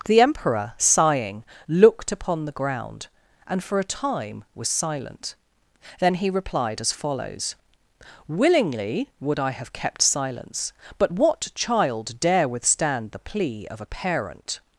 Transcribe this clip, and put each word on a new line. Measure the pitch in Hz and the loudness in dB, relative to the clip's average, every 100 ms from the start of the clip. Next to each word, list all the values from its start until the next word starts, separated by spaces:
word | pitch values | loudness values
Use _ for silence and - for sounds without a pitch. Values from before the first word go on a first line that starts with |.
The | - 220 | 6 8
Emperor, | 262 302 151 110 107 - | 8 4 0 0 -4 -2
sighing, | - - 160 143 104 104 - - - | 2 6 4 4 -2 -8 -14 -20 -4
looked | 165 220 - - | 6 6 6 -8
upon | 196 - 165 | -6 -4 -2
the | 151 | -4
ground, | 143 139 127 110 110 - _ _ _ - | -4 -4 -4 -8 -12 -18 _ _ _ -6
and | 185 | -6
for | - 196 | -2 -2
a | |
time | 185 - 285 202 107 110 - | -2 -4 -2 -2 -6 -10 -16
was | - 117 | -8 -4
silent. | - 165 147 113 - - - _ _ _ _ - - | -2 -2 -6 -8 -12 -14 -14 _ _ _ _ -20 0
Then | 180 | 2
he | 180 196 | 2 -2
replied | 190 - 160 117 110 | -2 -2 -2 -2 -2
as | 117 | -4
follows: | - 151 135 107 98 - - _ _ _ _ - - - | -4 -4 -4 -6 -8 -10 -10 _ _ _ _ -20 -20 -8
"Willingly | 160 302 339 190 117 101 156 277 _ | 2 4 6 2 -2 -2 -4 -6 _
would | 135 147 | -2 0
I | 135 | -2
have | 120 123 | -4 -12
kept | - - - | -6 -6 0
silence, | - 143 135 120 - - - _ - - | 0 0 -4 -6 -10 -8 -10 _ -20 0
but | 208 | 0
what | 175 311 - - | 4 2 2 -8
child | - - 233 156 113 113 117 | -6 0 2 2 -2 -8 -2
dare | 170 185 143 | 2 4 2
withstand | 120 - - 156 131 107 | 0 -2 0 0 -2 -6
the | - | -12
plea | - 214 165 107 95 | -8 -4 -4 -4 -10
of | 107 | -12
a | 107 | -12
parent? | - 185 160 98 65 - - _ | -6 -2 -2 -4 -10 -12 -12 _